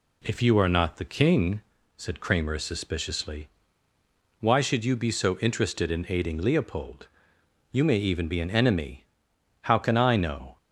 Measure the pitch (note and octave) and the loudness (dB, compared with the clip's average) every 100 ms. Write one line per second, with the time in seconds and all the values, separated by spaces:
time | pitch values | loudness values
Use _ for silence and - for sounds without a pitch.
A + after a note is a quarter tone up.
0 | _ _ - A2 A#2+ G#2 F#2 F2 E2 - | _ _ -8 0 4 6 4 4 2 -4
1 | F2+ - D3+ E3+ F2 G#2+ _ _ _ _ | -12 2 4 4 2 -2 _ _ _ _
2 | - D2+ - F2 D#2 D2+ - - - D#2 | -10 -8 -2 0 0 -4 -6 -8 -6 -6
3 | - E2 - D2+ D2+ _ _ _ _ _ | -6 -8 -8 -12 -14 _ _ _ _ _
4 | _ _ _ _ G#2+ C3 C#3 A2+ A#2 B2 | _ _ _ _ 2 2 2 -2 -2 0
5 | A#2 - G2 F#2 A2+ - A#2 - E2+ E2 | -2 0 0 2 -2 0 -4 -2 -2 -2
6 | F2 F2+ F2 D#2+ G2 D#3 B2 - C#2 C2+ | -2 -2 -2 -2 0 -2 -4 -8 -10 -16
7 | - _ _ _ _ _ _ B2 D#3 G#2+ | -20 _ _ _ _ _ _ 0 2 2
8 | G2+ E2+ E2 E2+ E2+ A2+ B2+ F2+ C2+ C2 | 2 0 -2 -2 0 2 2 2 -4 -12
9 | _ _ _ _ _ _ - A2+ - A#2 | _ _ _ _ _ _ 0 2 2 2
10 | B2 A#2 E2 C2+ C2+ - _ | 4 2 0 -6 -12 -20 _